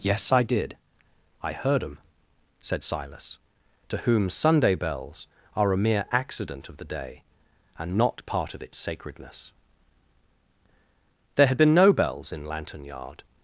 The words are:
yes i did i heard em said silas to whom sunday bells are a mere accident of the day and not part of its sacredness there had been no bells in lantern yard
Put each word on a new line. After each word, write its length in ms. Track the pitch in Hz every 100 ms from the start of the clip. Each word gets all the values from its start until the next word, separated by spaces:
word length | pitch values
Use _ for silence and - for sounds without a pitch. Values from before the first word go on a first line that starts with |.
yes 280 | 98 104 -
i 120 | 127
did 340 | 117 117 78 - _ _ _ _ _ _
i 100 | 80
heard 300 | 78 135 143
em 160 | - 69 _ _ _ _ _ _
said 240 | - 80
silas 560 | - 78 69 69 - - _ _ _ _ _
to 100 | 104
whom 320 | - 113 95
sunday 440 | - 156 160 120
bells 540 | 90 82 69 67 78 - _ _
are 180 | - 101
a 60 | 95
mere 280 | 110 104 98
accident 560 | 123 135 - 95 69 -
of 100 | 71
the 60 |
day 380 | 73 76 65 65 _ _ _ _ _ -
and 180 | 85 95
not 280 | 120 - -
part 280 | 98 80
of 80 | 73
its 160 | 65 -
sacredness 760 | - 82 76 69 67 - - _ _ _ _ _ _ _ _ _ _ _ _ _ _ _ _ _ _ -
there 100 | 131
had 120 | 127
been 180 | 156
no 180 | 160 196
bells 380 | 143 78 69 -
in 140 | 78
lantern 400 | 76 78 76 78
yard 400 | 69 67 65 - _ _